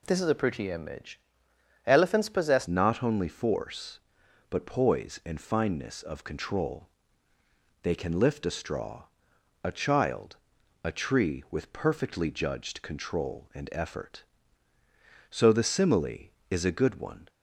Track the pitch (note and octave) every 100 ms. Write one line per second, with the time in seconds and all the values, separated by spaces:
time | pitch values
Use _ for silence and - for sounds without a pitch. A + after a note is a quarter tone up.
0 | - F3+ F3 D3 B2+ A#2 G2 E2+ D2+ C#2+
1 | - - _ _ _ _ _ _ - C#3
2 | F3+ A3 G#3 - D3+ C3 - F2+ G2+ A#2
3 | A#2+ G#2+ E2+ - A#2 G2 - - - -
4 | _ _ _ _ _ F2+ - B2+ B2+ C#2+
5 | G1+ - E2+ D#2 - A2 A2 D#2 A1+ -
6 | E2 D2+ - D2 - G2 C#2+ B1+ - _
7 | _ _ _ _ _ _ _ _ - E2+
8 | F2+ E2 C3 D3 E2 - - C#2 G#1+ G#1+
9 | - _ _ _ _ _ F2+ - - C#3+
10 | E2+ A1 - - _ _ _ _ E2+ -
11 | - C3+ F2 C2 - D#2+ - - D#3 D3+
12 | C3 - E2 - D2+ B1+ - - - D2
13 | - E2+ C2+ - - C#2+ C#2+ - E2 -
14 | - - _ _ _ _ _ _ _ _
15 | _ - _ - A2+ A2 A2+ - F#3+ G#2
16 | C2+ A#1 - _ _ F2+ F2 D#2+ B2+ D2
17 | G#1 G1+ E2 _